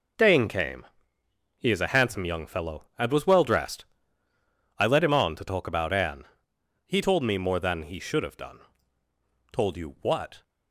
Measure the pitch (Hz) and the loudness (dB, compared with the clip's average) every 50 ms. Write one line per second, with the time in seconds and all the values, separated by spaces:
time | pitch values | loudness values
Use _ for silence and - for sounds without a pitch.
0 | _ _ _ - 233 208 180 139 113 92 - 98 80 65 65 64 - - _ _ | _ _ _ 4 6 6 6 6 4 2 -2 -4 -4 -4 -6 -14 -18 -20 _ _
1 | _ _ _ _ _ _ _ _ _ _ _ _ - 123 104 87 90 - - 135 | _ _ _ _ _ _ _ _ _ _ _ _ 0 0 2 2 0 2 4 2
2 | 127 - - 101 92 85 85 82 78 - - 92 82 82 78 76 _ _ _ - | 2 2 0 -6 -4 -4 -4 -6 -8 -6 -6 -6 -6 -6 -8 -10 _ _ _ -4
3 | 120 120 143 151 - 190 190 180 151 113 110 82 67 - - - - _ _ _ | -2 0 0 2 4 6 4 4 6 4 2 0 0 -4 -12 -16 -16 _ _ _
4 | _ _ _ _ _ _ _ _ _ _ _ _ _ _ _ - 101 110 135 151 | _ _ _ _ _ _ _ _ _ _ _ _ _ _ _ -2 0 2 2 2
5 | 170 151 143 143 110 82 78 - - - 95 92 - 90 82 82 82 82 92 98 | 2 4 2 2 2 0 -2 -6 -8 -6 -6 -6 -4 -4 -4 -4 -2 0 0 0
6 | 92 80 71 69 65 - _ _ _ _ _ _ _ _ _ _ _ _ - 196 | 0 -2 -4 -12 -18 -20 _ _ _ _ _ _ _ _ _ _ _ _ -4 -2
7 | - 190 190 170 131 113 101 95 92 92 92 90 87 90 87 82 78 78 92 85 | 0 0 0 0 0 0 -2 0 0 -2 -2 0 -2 -2 -4 -4 -8 -12 -14 -14
8 | - - - 156 - 71 - - - 65 - - - _ _ _ _ _ _ _ | -10 -4 -4 -4 -4 -6 -10 -14 -16 -16 -16 -20 -20 _ _ _ _ _ _ _
9 | _ _ _ _ _ _ _ _ _ _ - - 110 98 85 87 82 73 67 _ | _ _ _ _ _ _ _ _ _ _ -4 -2 -2 -2 -2 -6 -12 -12 -14 _
10 | - 117 160 131 82 - - - _ _ _ _ _ _ | -4 -4 -2 -2 -6 -12 -16 -20 _ _ _ _ _ _